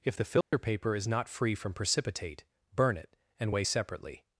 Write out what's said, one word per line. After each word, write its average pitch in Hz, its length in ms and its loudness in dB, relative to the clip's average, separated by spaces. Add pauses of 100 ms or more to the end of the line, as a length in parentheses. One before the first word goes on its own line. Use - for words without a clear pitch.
If - 140 0
the 107 100 -2
filter - 340 2
paper 110 360 0
is 104 140 -2
not 113 200 0
free 110 280 0
from 101 160 -6
precipitate, 98 720 -2 (300)
burn 127 220 4
it - 200 -14 (240)
and 107 120 2
weigh 101 140 2
separately. - 600 -4 (140)